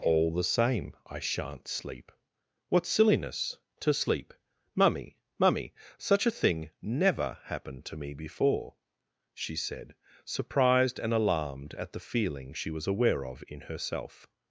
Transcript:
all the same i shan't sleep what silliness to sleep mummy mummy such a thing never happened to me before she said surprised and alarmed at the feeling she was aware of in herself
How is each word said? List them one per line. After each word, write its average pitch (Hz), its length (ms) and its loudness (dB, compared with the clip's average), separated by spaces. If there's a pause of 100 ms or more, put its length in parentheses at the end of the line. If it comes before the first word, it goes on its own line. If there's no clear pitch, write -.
all 82 300 4
the 87 100 0
same 117 520 0 (100)
i 76 140 -10
shan't - 480 -6
sleep - 440 -8 (580)
what 175 160 2
silliness 131 720 2 (220)
to 147 120 2
sleep - 400 -2 (400)
mummy 98 460 2 (180)
mummy 95 360 2 (240)
such - 280 2
a - 60 4
thing 80 400 0 (100)
never 110 640 0
happened 67 400 -8
to - 120 -8
me 71 160 -6
before 76 600 0 (580)
she - 220 -8
said - 380 -8 (320)
surprised 127 760 2
and 113 140 -2
alarmed 78 600 0
at 92 180 -8
the - 60 -6
feeling 76 540 -2
she - 180 -6
was 80 160 -4
aware 98 380 2
of 65 220 -8
in 71 140 -10
herself - 680 -8 (240)